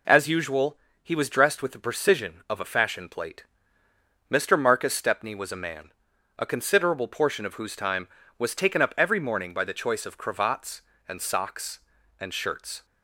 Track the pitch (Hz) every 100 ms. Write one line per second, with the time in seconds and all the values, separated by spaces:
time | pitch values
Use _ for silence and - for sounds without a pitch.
0 | - 143 143 165 139 135 143 - _ _
1 | - 165 135 131 147 - 131 107 117 -
2 | - 170 98 82 - 104 92 120 110 -
3 | 90 - 82 - - _ _ _ _ _
4 | _ _ _ 139 - 180 131 123 139 -
5 | 120 107 113 101 95 95 87 80 78 _
6 | _ _ _ - 113 127 - 202 175 147
7 | 117 - 147 - 104 - 110 - 98 92
8 | 90 - - _ 120 - 190 170 139 -
9 | 175 208 135 104 90 90 95 - 120 110
10 | 98 - - 104 104 131 - - _ _
11 | - 90 - 92 98 - - - _ _
12 | _ _ 98 - 95 - - - _ _